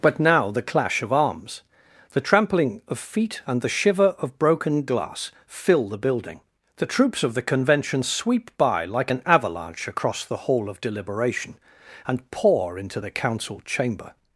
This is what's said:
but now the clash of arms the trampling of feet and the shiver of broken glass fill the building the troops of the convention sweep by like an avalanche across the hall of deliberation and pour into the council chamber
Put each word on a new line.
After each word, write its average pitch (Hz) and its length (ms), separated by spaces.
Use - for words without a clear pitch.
but - 180
now 156 300
the 107 140
clash - 400
of 110 100
arms 131 480
the 135 80
trampling 175 680
of 120 100
feet - 480
and 123 160
the 127 80
shiver 196 500
of 135 200
broken 151 460
glass 120 460
fill 147 420
the 101 100
building 113 420
the - 100
troops - 360
of 117 120
the 123 80
convention 135 600
sweep - 540
by 95 300
like 120 260
an 127 160
avalanche 85 600
across - 360
the 117 120
hall 110 340
of 101 100
deliberation 104 760
and 131 240
pour 95 480
into 101 220
the 101 120
council 110 540
chamber - 480